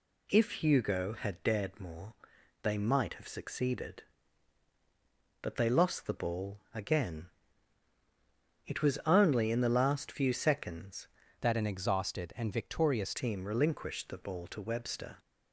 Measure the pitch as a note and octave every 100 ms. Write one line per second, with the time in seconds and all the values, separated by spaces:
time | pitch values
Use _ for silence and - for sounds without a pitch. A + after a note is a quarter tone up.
0 | _ _ - G#3 A3 - D#3 C#3 G#2+ F#2
1 | F#2 A2+ G#2 F#2 A#2 G#2+ G2 - F2+ E2+
2 | G2+ - - - _ _ G#2+ G#2 G#2+ C3+
3 | G#2 - - - - - B2+ A#2+ - -
4 | - _ _ _ _ _ _ _ _ _
5 | _ _ _ _ - - A#2 C3 F3+ -
6 | - F#2 F2 F2 G2 G2+ _ A2 G#2 D#3
7 | G2+ D#2 F2 _ _ _ _ _ _ _
8 | _ _ _ _ _ _ - - D3 C3
9 | - F#3 F#3+ B2 A2 A#2 A#2+ A#2+ C3+ C#3+
10 | - - C3+ A#2+ D#3+ C#3 - E2+ G2 -
11 | - _ _ _ B2 A2+ G#2+ F2+ G2+ F#2+
12 | F#2+ - E2+ - A#2 G#2+ - - D#3 B2
13 | F#2+ - B2 G2 F#2+ A2 D#3 D3+ - -
14 | - F2+ - F2+ F2 - G2+ A#2 - -
15 | E2+ F2 _ _ _